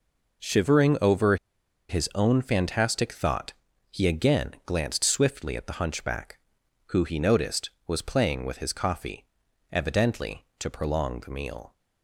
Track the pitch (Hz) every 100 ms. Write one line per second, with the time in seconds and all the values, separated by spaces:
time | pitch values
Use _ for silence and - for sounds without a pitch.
0 | _ _ _ _ - 110 95 147 143 147
1 | 101 98 107 98 _ _ _ _ _ 90
2 | - 98 107 127 127 107 90 - 113 -
3 | 117 - 80 64 - - _ _ _ -
4 | 92 80 131 131 65 - - 87 73 -
5 | - - 139 - 71 60 - - 82 -
6 | - 58 - - _ _ _ _ _ 95
7 | 82 78 85 117 71 - - _ - 82
8 | - 135 101 65 64 - 76 - 95 87
9 | - 50 _ _ _ _ _ - - 101
10 | 117 - 53 52 _ _ - - 78 78
11 | 69 62 - 67 69 58 57 _ _ _